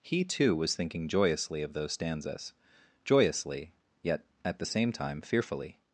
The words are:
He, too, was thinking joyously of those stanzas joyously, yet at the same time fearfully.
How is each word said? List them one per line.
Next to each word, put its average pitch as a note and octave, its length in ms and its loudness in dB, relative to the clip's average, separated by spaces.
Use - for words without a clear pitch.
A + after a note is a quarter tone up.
He, F3+ 220 0
too, C#3 320 4
was D#2+ 200 0
thinking E2 320 -4
joyously E2 540 2
of D2 120 -6
those D2+ 200 -4
stanzas D#2 600 -6
joyously, D#2+ 720 2
yet E2 200 0
at F2 160 -2
the E2+ 60 -4
same A#2 280 0
time C#2+ 300 -6
fearfully. D2+ 580 -2